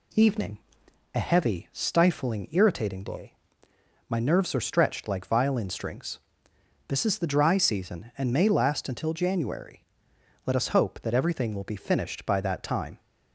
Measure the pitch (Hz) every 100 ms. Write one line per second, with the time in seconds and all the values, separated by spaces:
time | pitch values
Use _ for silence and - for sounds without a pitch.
0 | _ - 220 - 95 107 _ _ _ _
1 | _ 120 - 175 135 90 - - - 165
2 | 180 - 127 110 - 165 208 - 104 95
3 | 98 92 98 _ _ _ _ _ _ _
4 | _ 117 120 180 180 127 - - 147 -
5 | - 95 - 113 139 131 95 - 80 104
6 | - - _ _ _ _ _ _ - 139
7 | 220 - 160 143 151 190 - 101 92 87
8 | 110 - 131 131 214 156 131 151 - 127
9 | 160 160 180 190 113 58 53 - _ _
10 | _ _ _ _ - 127 - 202 104 -
11 | 113 120 160 165 117 101 95 104 - 165
12 | 85 - - 98 95 92 - 117 76 -
13 | _ _ _